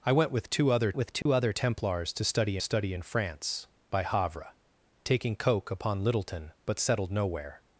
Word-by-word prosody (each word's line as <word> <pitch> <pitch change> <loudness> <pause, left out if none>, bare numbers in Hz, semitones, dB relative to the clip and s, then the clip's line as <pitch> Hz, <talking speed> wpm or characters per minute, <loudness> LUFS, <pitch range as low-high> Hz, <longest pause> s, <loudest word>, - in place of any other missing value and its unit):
I 125 - +3
went 155 +2 +5
with 120 -4 -2
two 145 -3 +4
other 120 -4 +3
with 125 - -2
two 150 -4 +2
other 125 -4 +3
Templars 100 -6 -1
to 110 - -3
study 105 -2 +2
study 100 -2 0
in 90 - -6
France, 80 - -3 0.2
by - - 0
Havre, - - -2 0.5
taking 120 -4 +1
Coke 105 -5 +1
upon 100 0 -2
Littleton 95 -9 -2
but 105 - -2
settled 100 -7 +2
nowhere. 85 -9 -3
105 Hz, 175 wpm, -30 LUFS, 95-120 Hz, 0.5 s, went